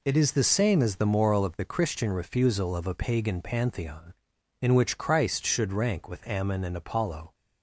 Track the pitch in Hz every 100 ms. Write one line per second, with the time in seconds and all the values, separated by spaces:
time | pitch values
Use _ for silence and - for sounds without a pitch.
0 | - 143 147 143 - - 208 185 117 95
1 | 104 107 110 104 98 - 95 - 170 -
2 | 110 92 - 123 127 101 90 87 90 87
3 | - 117 107 92 - 117 123 - 80 76
4 | 85 - _ _ _ _ 123 127 123 -
5 | - 160 123 - - - 104 98 120 87
6 | - 90 - 101 98 95 90 87 - 117
7 | 107 78 82 _ _ _